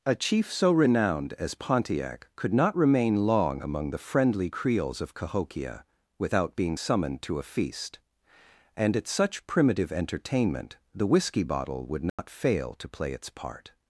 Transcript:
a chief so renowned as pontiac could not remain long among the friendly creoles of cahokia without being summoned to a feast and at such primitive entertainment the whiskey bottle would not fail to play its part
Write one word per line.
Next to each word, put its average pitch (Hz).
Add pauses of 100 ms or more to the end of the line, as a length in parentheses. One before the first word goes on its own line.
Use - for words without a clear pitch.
a 131
chief -
so 185
renowned 113
as -
pontiac 73
could 101
not 165
remain 120
long 82
among 73
the 78
friendly 107
creoles 85
of 80
cahokia 76 (340)
without 90
being 85
summoned 78
to 76
a 69
feast - (760)
and 107
at 113
such -
primitive 101
entertainment 85 (180)
the 101
whiskey 117
bottle 67
would 71
not -
fail 73
to -
play 69
its -
part - (180)